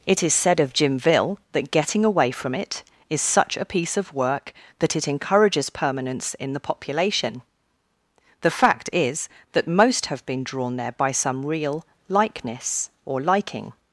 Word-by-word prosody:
It 190 -1 +3
is 160 -4 +4
said 180 +1 +4
of 140 -5 +2
Jimville 150 +7 +3
that 140 - -2
getting 170 +7 +2
away 215 -1 +3
from - - -5
it - - -5 0.3
is - - -1
such - - +3
a - - -4
piece 180 0 -2
of 195 -6 -3
work 135 +1 -2 0.3
that 160 -1 +1
it 155 - -1
encourages 150 0 +3
permanence 130 -2 -3
in 135 +1 -7
the 145 - -5
population; 160 -3 -2 1.0
the - - +3
fact - - +3
is - - 0 0.2
that - - +1
most 215 +9 +4
have 140 -4 -7
been 130 -1 -4
drawn 125 -1 -5
there 120 0 -5
by 135 +2 0
some 130 +1 -1
real 155 0 -3 0.2
likeness 190 - -1
or 135 -1 -4
liking. 195 +7 -1
145 Hz, 165 wpm, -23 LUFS, 130-185 Hz, 1.0 s, is